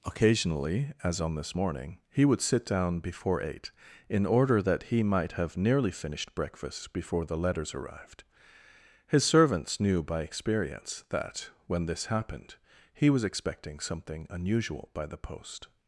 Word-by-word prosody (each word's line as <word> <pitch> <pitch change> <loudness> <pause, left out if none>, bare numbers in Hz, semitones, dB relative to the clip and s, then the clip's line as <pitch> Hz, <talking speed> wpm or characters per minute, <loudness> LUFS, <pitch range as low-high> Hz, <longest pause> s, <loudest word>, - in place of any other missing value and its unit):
Occasionally, 110 - +2
as 85 -2 -1
on 80 -1 -2
this 75 - -6
morning, 90 -2 -4
he 140 - +4
would 125 -6 +5
sit 125 -3 +2
down 90 -3 0
before 90 +1 -2
eight, - - -8 0.4
in 100 -1 +2
order 120 -1 +5
that - - +1
he 115 -2 +2
might 95 -5 +1
have 85 -2 -3
nearly 120 +3 +3
finished 75 -3 -7
breakfast - - -7
before 85 -1 -3
the 80 +1 -4
letters 85 -2 -2
arrived. - - -12 0.9
His 145 -3 +5
servants 160 -8 +5
knew 95 -4 +3
by 80 +1 -3
experience 110 +5 -3
that, - - -5 0.2
when 85 -1 -1
this 85 +2 -3
happened, 110 0 -5 0.4
he 145 -1 +6
was 130 -6 +3
expecting 75 -5 -5
something 80 -1 -7
unusual 100 +6 -2
by - - -6
the - - -13
post. - - -12
90 Hz, 155 wpm, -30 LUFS, 80-110 Hz, 0.9 s, he